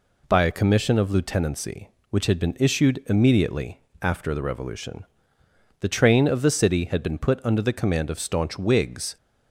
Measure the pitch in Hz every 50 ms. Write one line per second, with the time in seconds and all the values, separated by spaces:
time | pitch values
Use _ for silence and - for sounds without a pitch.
0 | _ _ _ _ _ _ 95 90 87 82 - - 104 98 104 107 - - 120 110
1 | 101 98 98 95 87 - - 95 82 76 73 - - - - - - _ _ _
2 | _ _ - 101 - - 95 82 87 85 - - 131 135 - - 147 135 127 113
3 | - - 104 104 117 131 127 104 80 - - 73 65 62 - _ _ _ _ -
4 | - 90 87 - - 80 73 73 69 69 64 60 64 64 55 - - - - -
5 | 104 _ _ _ _ _ _ _ _ _ _ _ _ _ _ _ - 98 - -
6 | 131 117 113 127 139 143 127 123 131 151 - - 113 95 90 87 85 - - 87
7 | - 85 78 78 - - 131 - - 117 110 110 104 123 117 - - 101 87 80
8 | 78 78 80 - - - - 85 82 80 - - 92 101 127 113 73 60 62 -
9 | - - - _ _ _ _ _ _ _